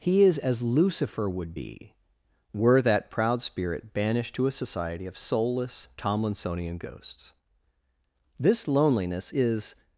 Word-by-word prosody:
He 190 +3 +5
is 180 -6 +6
as 125 -3 -1
Lucifer 140 - +1
would 90 -2 -7
be, 80 - -12 0.6
were 120 +5 +5
that 110 -5 +2
proud 120 +1 0
spirit 95 -1 -5
banished 115 +3 -1
to 130 - +1
a 135 - 0
society 95 -9 -5
of 95 - -11
soulless, 125 +2 -2
Tomlinsonian 100 -5 -3
ghosts. 85 - -13 1.1
This 210 - +3
loneliness 115 -11 +1
is 115 -5 -1
115 Hz, 125 wpm, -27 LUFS, 95-130 Hz, 1.1 s, is